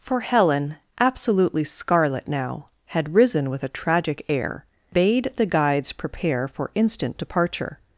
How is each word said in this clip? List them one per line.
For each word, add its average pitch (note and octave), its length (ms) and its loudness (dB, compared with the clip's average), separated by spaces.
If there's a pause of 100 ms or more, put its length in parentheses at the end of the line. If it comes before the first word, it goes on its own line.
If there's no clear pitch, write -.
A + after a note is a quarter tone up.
For B3+ 200 -4
Helen, D3+ 560 2 (220)
absolutely G3 640 2
scarlet D3+ 640 0
now, C3+ 420 -6 (180)
had D#3 260 -4
risen F3 360 4
with C3 140 -4
a C3+ 60 -6
tragic E3 580 -2
air - 380 -4 (280)
bade A3+ 440 2
the A3+ 100 2
guides C#3+ 460 0
prepare C#3 560 -4
for - 260 -6
instant G#3+ 420 0
departure. - 640 -2 (180)